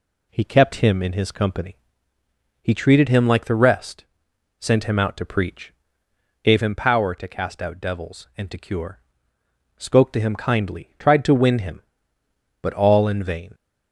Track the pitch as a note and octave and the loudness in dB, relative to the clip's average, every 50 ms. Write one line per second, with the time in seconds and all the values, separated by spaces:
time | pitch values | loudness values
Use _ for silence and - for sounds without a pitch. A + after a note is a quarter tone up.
0 | _ _ _ _ _ _ _ - A2 _ - C#3 C3+ - - - - A2+ F#2+ F#2 | _ _ _ _ _ _ _ -6 -6 _ 4 2 2 2 0 0 0 0 0 0
1 | F#2 F#2 F#2 G2+ F#2+ - - - G#2 F#2+ - - F2 F#2 - _ _ _ _ _ | -4 -4 -4 -4 -6 -6 -4 -4 -4 -4 -4 -6 -12 -12 -16 _ _ _ _ _
2 | _ _ _ _ _ _ _ _ _ _ _ _ _ - G#2+ - - C3+ C#3 C#3+ | _ _ _ _ _ _ _ _ _ _ _ _ _ -4 -4 0 2 4 4 4
3 | D3 C3+ B2 B2 A#2+ A#2 A#2 A#2 - - A#2 A2 B2 B2+ G#2 - - - - - | 4 2 2 2 4 2 2 0 0 -2 0 2 2 2 2 0 -6 -18 -20 -20
4 | _ _ _ _ _ _ _ _ _ _ _ _ - - A2+ A2 - - G#2+ G2+ | _ _ _ _ _ _ _ _ _ _ _ _ -2 0 0 0 0 -2 -2 0
5 | G2+ - - - - - - G2+ F#2 F#2 _ - - - _ _ _ _ _ _ | -2 -2 -4 -8 -12 -6 -2 -2 -2 -2 _ -14 -20 -20 _ _ _ _ _ _
6 | _ _ _ _ _ _ _ _ _ A2 A2 A2 A#2 G#2+ G2+ - - C3 A#2+ A#2 | _ _ _ _ _ _ _ _ _ 2 2 2 2 -4 -4 -2 -2 0 0 0
7 | G#2+ F#2 F2 - - F#2 - - F#2+ F2+ - - F#2 E2+ F2 F2+ F#2+ F#2 F2+ E2+ | 0 -2 -6 -8 -12 -14 -10 -10 -10 -10 -8 -10 -12 -12 -10 -8 -8 -8 -8 -8
8 | E2 C#2 - - - _ _ - G2+ F2+ - G#2 - - G2+ F2 E2 F2 G#2 _ | -10 -16 -16 -20 -20 _ _ -14 -12 -12 -12 -18 -10 -8 -8 -8 -8 -10 -14 _
9 | _ _ _ _ _ _ _ _ _ _ _ _ _ _ _ _ - - - B2+ | _ _ _ _ _ _ _ _ _ _ _ _ _ _ _ _ -10 4 4 4
10 | B2+ - - A#2+ G#2+ A2 G#2+ - - - A#2+ A2 G2+ F#2 - F2 - _ _ _ | 4 4 0 -4 -4 -4 -4 -4 -4 -2 -2 -2 -2 -4 -8 -14 -16 _ _ _
11 | - C#3+ D3 D3 - - C#3+ B2 B2+ B2+ B2 A#2+ F#2 E2 D2+ D2+ _ _ _ _ | 2 2 2 4 4 2 2 4 4 2 2 0 -4 -8 -12 -14 _ _ _ _
12 | _ _ _ _ _ _ _ _ _ _ _ _ - - - - G2+ G2+ G#2 G#2 | _ _ _ _ _ _ _ _ _ _ _ _ -8 -8 -2 2 4 4 4 4
13 | G#2 G#2 G2+ G2+ F#2+ F2+ E2+ E2 F2+ F#2+ - _ _ _ _ _ _ _ | 4 0 -2 -4 -6 -6 -8 -8 -10 -18 -20 _ _ _ _ _ _ _